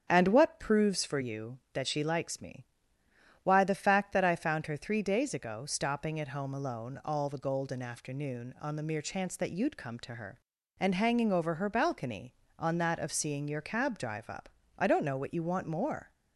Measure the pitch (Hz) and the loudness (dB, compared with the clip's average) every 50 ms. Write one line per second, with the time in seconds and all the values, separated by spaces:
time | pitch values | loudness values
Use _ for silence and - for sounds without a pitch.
0 | _ - 170 180 180 190 202 269 320 320 - _ - - 214 214 208 208 185 - | _ 6 6 6 8 8 8 8 8 8 4 _ 0 4 4 6 6 4 2 0
1 | - - 156 139 127 120 107 107 110 117 127 131 _ _ _ 135 131 - - 151 | -2 -2 -2 -4 -2 -4 -6 -6 -8 -10 -12 -14 _ _ _ -4 -2 -2 -2 0
2 | 147 156 165 170 - - - - 104 - - - - _ _ _ _ _ _ _ | 0 0 0 -2 -2 -4 -8 -10 -10 -14 -14 -16 -20 _ _ _ _ _ _ _
3 | _ _ _ _ _ - - _ _ 180 190 190 196 180 196 - - 208 196 202 | _ _ _ _ _ -20 -20 _ _ 6 6 6 6 4 2 2 4 4 4 4
4 | 196 - - 196 185 180 170 - - 165 156 160 151 - 151 139 - - 214 214 | 2 2 0 2 4 4 2 2 0 0 0 0 -2 -4 -6 -6 -4 -2 -2 -2
5 | 190 202 196 226 294 262 - 139 - 117 110 107 139 147 - - - 139 139 143 | 0 0 0 0 0 -2 -4 -6 -6 -8 -8 -8 -8 -6 -4 -2 -2 -2 -2 -2
6 | - 160 156 156 151 135 131 143 139 135 135 139 139 131 120 113 113 123 135 135 | -4 -4 -4 -4 -6 -6 -6 -6 -6 -6 -6 -4 -4 -4 -4 -4 -8 -8 -10 -8
7 | - - 151 147 143 143 147 139 - 139 135 135 139 135 131 127 123 120 120 - | -6 -4 -2 0 -2 -2 -4 -4 -2 -2 0 0 -2 -4 -6 -6 -6 -8 -10 -10
8 | - - 131 139 147 139 123 120 120 127 - - - 151 151 151 151 156 160 151 | -10 -8 -6 -4 -4 -4 -4 -6 -8 -10 -12 -8 -6 -6 -4 -4 -2 -2 -2 -4
9 | 147 - - 190 185 175 - - 185 - - 175 233 311 - - - 123 117 120 | -4 -4 -4 -4 -4 -4 -4 -4 -4 -4 -2 -2 -2 -2 -2 -6 -10 -10 -10 -10
10 | - - 117 117 110 95 127 _ _ _ _ _ _ _ _ _ 185 190 185 180 | -10 -12 -12 -10 -12 -14 -14 _ _ _ _ _ _ _ _ _ 0 0 2 2
11 | 220 233 233 240 233 214 190 175 160 165 165 147 202 208 196 233 285 349 302 - | 2 2 2 2 2 4 4 2 2 2 -2 -2 -2 -2 0 2 2 2 0 -2
12 | - 127 110 90 - 127 _ _ _ _ _ - - 165 165 170 170 165 165 - | -6 -6 -6 -8 -10 -14 _ _ _ _ _ -4 -2 0 0 2 2 0 0 -2
13 | - 151 - - - 151 147 143 147 147 147 151 - - - 226 262 294 214 - | -4 -4 -4 -4 -2 -2 -2 -2 -4 -4 -4 -6 -6 -4 -4 -2 -2 -2 -2 -4
14 | - 117 107 107 - - - - _ - _ _ _ _ _ - 175 202 311 370 | -6 -6 -6 -8 -8 -10 -14 -14 _ -18 _ _ _ _ _ -2 2 4 4 4
15 | 202 143 135 135 139 - - 170 160 170 180 190 - 160 151 160 240 302 - - | 2 0 -2 -2 -4 -4 -4 -2 -2 0 -2 -2 -2 -4 -4 -2 -2 -2 -4 -6
16 | - - _ _ _ _ _ | -8 -14 _ _ _ _ _